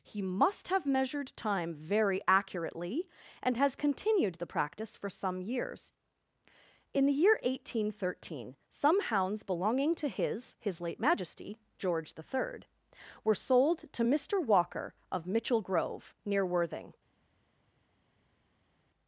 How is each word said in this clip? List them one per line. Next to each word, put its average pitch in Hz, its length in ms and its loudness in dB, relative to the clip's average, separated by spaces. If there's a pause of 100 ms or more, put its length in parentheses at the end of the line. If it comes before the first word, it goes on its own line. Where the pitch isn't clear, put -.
He - 180 -8
must 196 480 0
have 359 160 0
measured 269 500 -2
time 180 380 -2
very 185 540 0
accurately, 185 800 0 (340)
and 247 160 0
has 277 180 2
continued 294 600 2
the 170 120 -6
practice 170 500 -4
for 202 120 -6
some 185 320 -4
years. 220 520 -6 (1000)
In 277 120 4
the 285 80 4
year 349 300 4
eighteen 226 480 0
thirteen 143 640 -6 (120)
some 330 340 2
hounds 208 420 0
belonging 240 520 0
to 302 140 -2
his 190 500 -2
his 180 220 -4
late 170 180 -6
Majesty, 214 580 -2 (200)
George 165 380 -2
the 156 80 -12
Third., 202 420 -4 (580)
were 220 120 4
sold 269 580 4
to 233 100 -2
Mister 277 380 2
Walker, 202 560 2 (160)
of 170 160 -4
Mitchell 226 340 0
Grove, 151 540 -2 (100)
near 196 220 0
Worthing. 165 480 -2 (2250)